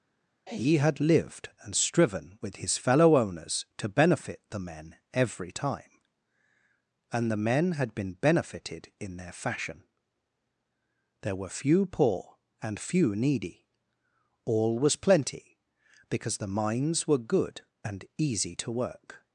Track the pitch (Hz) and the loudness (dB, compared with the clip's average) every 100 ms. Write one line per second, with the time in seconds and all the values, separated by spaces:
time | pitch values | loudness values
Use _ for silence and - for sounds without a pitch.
0 | _ _ _ _ - 226 123 160 147 135 | _ _ _ _ -12 -2 2 4 4 2
1 | 151 156 78 - - _ 104 - - - | 4 4 2 -12 -18 _ -6 -2 0 4
2 | 165 - - - 104 - 95 - - 131 | 4 2 -10 -12 -12 -8 -6 -2 2 6
3 | 165 147 107 85 - - - - 107 117 | 8 8 4 -4 -8 -8 -8 -8 -2 2
4 | 165 151 - 87 _ 104 90 80 80 - | 4 2 -2 -14 _ -8 -8 -12 -16 -20
5 | _ 127 123 - 87 - 143 92 - _ | _ 0 0 -2 -10 -6 -6 -6 -10 _
6 | _ _ _ _ _ _ _ _ _ _ | _ _ _ _ _ _ _ _ _ _
7 | _ 120 117 107 107 131 180 151 123 - | _ -2 -2 0 0 2 0 -2 -4 -4
8 | 95 87 143 170 - 87 - 82 - _ | -8 -2 2 2 -2 -12 -12 -12 -14 _
9 | 104 90 90 - 127 110 - - _ _ | -12 -12 -14 -8 -6 -6 -10 -12 _ _
10 | _ _ _ _ _ _ _ _ _ _ | _ _ _ _ _ _ _ _ _ _
11 | _ _ 110 95 95 - 135 175 190 - | _ _ -6 -4 -6 -4 2 2 2 2
12 | 131 90 - _ _ _ 110 104 - 180 | 2 2 -8 _ _ _ -8 -8 -2 2
13 | 139 101 135 127 90 - _ _ _ _ | 2 2 0 0 -4 -12 _ _ _ _
14 | _ _ _ _ - 110 113 117 143 - | _ _ _ _ -2 0 2 2 2 2
15 | - 180 127 - _ _ _ _ _ _ | 4 4 4 -10 _ _ _ _ _ _
16 | _ 117 117 - 101 101 107 117 147 165 | _ -6 -4 -6 -4 -2 0 0 -2 -2
17 | - 143 113 190 - - _ _ 107 98 | 2 0 2 0 0 -6 _ _ -8 -8
18 | - - 156 104 - 87 - 117 107 - | -10 -4 -2 -2 -4 -6 -6 -4 -6 -8
19 | - - _ | -20 -20 _